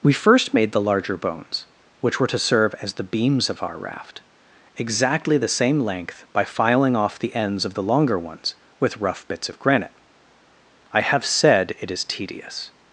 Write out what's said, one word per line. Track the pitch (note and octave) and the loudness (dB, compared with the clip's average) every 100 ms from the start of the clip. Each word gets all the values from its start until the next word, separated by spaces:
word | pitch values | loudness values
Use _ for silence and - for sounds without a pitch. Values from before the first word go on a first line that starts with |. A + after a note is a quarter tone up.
We | A3+ | 4
first | B3+ G#3+ B3+ - | 4 6 4 4
made | C4 A2 | 0 2
the | G#2+ | 2
larger | G2+ G2 - | 2 0 0
bones, | F#2 F#2 D#2+ - - - _ _ _ | -4 -4 -6 -10 -12 -12 _ _ _
which | A#2+ - | -4 0
were | B2+ | -2
to | A#2+ | 0
serve | - A#2 G#2+ - | 0 2 2 0
as | G#2 | -10
the | - | -8
beams | F#2+ A2 B2 C#3 A2 | -6 0 2 2 -2
of | G2 | -4
our | E2+ E2 | -8 -8
raft, | F#2+ - - - _ _ _ _ _ - | -10 -12 -16 -20 _ _ _ _ _ -8
exactly | A#2 G#2 B2+ D#3 - D3+ | -6 0 0 0 2 2
the | A2+ | 2
same | - B2+ D3+ | 0 2 2
length | A2 F#2 E2+ - - | 0 -4 -8 -16 -4
by | G#2 G2 | -2 -2
filing | - A2+ B2 C3+ A#2+ | 0 2 4 4 2
off | G#2 - | 0 -2
the | A#2 | -4
ends | A#2+ G#2 G2+ F#2+ | -2 -2 -2 -4
of | |
the | F#2+ | -4
longer | G2 C3 D3 F#2+ | 0 2 2 0
ones | E2+ D#2+ - - _ _ | -6 -8 -10 -10 _ _
with | B2+ A2 | -2 0
rough | G2 F2 - | -4 -4 -8
bits | E2+ - | -8 -8
of | - | -4
granite. | C3+ C3+ - _ _ _ _ _ _ _ _ _ _ | 0 0 0 _ _ _ _ _ _ _ _ _ _
I | G#2+ | 0
have | - C#3 | 2 -2
said | - - D#3 G#2 F2+ - | -2 2 4 4 2 -6
it | F#2+ | -8
is | F2+ | -8
tedious. | - - F#2 - - - - _ _ | -8 -8 -10 -12 -14 -14 -16 _ _